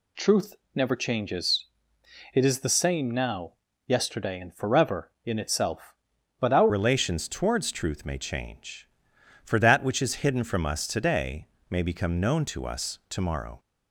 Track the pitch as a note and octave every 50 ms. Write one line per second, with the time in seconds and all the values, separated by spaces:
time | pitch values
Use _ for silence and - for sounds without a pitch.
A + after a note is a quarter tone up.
0 | _ _ _ - - - G#3 G3+ - - - _ _ _ _ C#3+ C3 A#2+ C3 -
1 | - - A#2+ A2 G#2 F2+ F#2+ F2 - - - - - _ _ _ _ _ _ _
2 | _ _ - - - - - C3+ B2+ C3+ B2+ - - C3 - - - F3+ F3+ E3
3 | C3+ A#2+ A#2 B2+ B2+ B2 G#2+ F#2+ E2+ E2 _ _ _ _ _ _ _ - B2 B2
4 | - - - A#2 G2+ G2+ F#2 F2+ F2+ F2+ - - - G#2 A#2+ D3+ D#3+ - F#2+ E2+
5 | - _ _ _ _ A#2 A2+ A2 G2 - - - G#2 F2+ D#2+ - - - _ _
6 | _ _ _ _ _ _ _ _ - A#2+ C3 D#3+ G#3+ A3+ G#3 G3 - A#2+ C3+ B2+
7 | - - F2 - - - - - F3 G#3 A#3+ A3 C#3+ - - - - E2 D2 -
8 | - D2 C#2 C2+ - - D#2 C#2 A#1+ A#1 A1+ - - - - - - _ _ _
9 | _ _ _ _ _ - - - _ - - A2 G2+ A2+ B2+ C#3+ C3 C3 B2 -
10 | C#3 A#2 - - - C#3+ C3 B2+ A#2 - - F#2 D#2+ D2 D2+ D#2+ - - - A2
11 | - E3+ D#3 F2+ C2+ C2 C2+ D#2 - _ _ _ _ _ F2+ F2+ E2+ F2 E2+ -
12 | - E2+ E2+ F2 F#2 A#2 D3+ E3 D3 - - - B1+ A#1+ A#1+ - - - - _
13 | _ _ - - F#2 F2 D#2+ C#2+ A1+ A1+ A1 - _ _ _ _ _ _